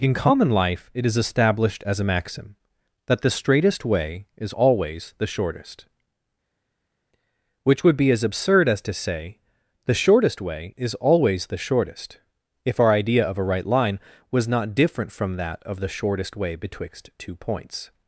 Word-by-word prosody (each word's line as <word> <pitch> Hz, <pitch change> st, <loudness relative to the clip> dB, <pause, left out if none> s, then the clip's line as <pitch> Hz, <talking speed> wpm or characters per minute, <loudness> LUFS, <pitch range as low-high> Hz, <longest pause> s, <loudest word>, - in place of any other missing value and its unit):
In 135 Hz, -1 st, +2 dB
common 265 Hz, -, +4 dB
life 90 Hz, -5 st, 0 dB
it 125 Hz, 0 st, -3 dB
is 115 Hz, -2 st, +1 dB
established 110 Hz, -2 st, +1 dB
as 100 Hz, 0 st, -2 dB
a -, -, -1 dB
maxim, 100 Hz, +2 st, -4 dB, 0.5 s
that -, -, +1 dB
the -, -, +3 dB
straightest 150 Hz, +8 st, +2 dB
way 90 Hz, -3 st, -2 dB
is 105 Hz, -2 st, -8 dB
always 105 Hz, -11 st, +1 dB
the -, -, -2 dB
shortest; -, -, -7 dB, 1.8 s
which 135 Hz, +3 st, +3 dB
would 170 Hz, -5 st, +6 dB
be 135 Hz, -2 st, +4 dB
as 120 Hz, -2 st, +2 dB
absurd 180 Hz, -, +3 dB
as 105 Hz, -1 st, +1 dB
to 105 Hz, -, -5 dB
say, 90 Hz, +3 st, -7 dB, 0.5 s
the 125 Hz, -, +2 dB
shortest 210 Hz, -, +4 dB
way 85 Hz, +1 st, -9 dB
is 120 Hz, -3 st, -4 dB
always 130 Hz, -, +2 dB
the -, -, -7 dB
shortest, -, -, -3 dB, 0.5 s
if -, -, -2 dB
our 115 Hz, -3 st, +6 dB
idea 115 Hz, +3 st, +2 dB
of 95 Hz, +1 st, -6 dB
a 95 Hz, 0 st, -2 dB
right 95 Hz, -1 st, -1 dB
line 120 Hz, -6 st, +1 dB, 0.3 s
was 125 Hz, -3 st, +1 dB
not 115 Hz, -4 st, -2 dB
different 140 Hz, -7 st, +1 dB
from 95 Hz, -4 st, -5 dB
that 85 Hz, -3 st, -7 dB
of 100 Hz, -2 st, -9 dB
the 95 Hz, -, -4 dB
shortest 100 Hz, -3 st, -4 dB
way 85 Hz, -1 st, -4 dB
betwixt -, -, -12 dB
two -, -, -12 dB
points. -, -, -8 dB
110 Hz, 170 wpm, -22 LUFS, 95-125 Hz, 1.8 s, would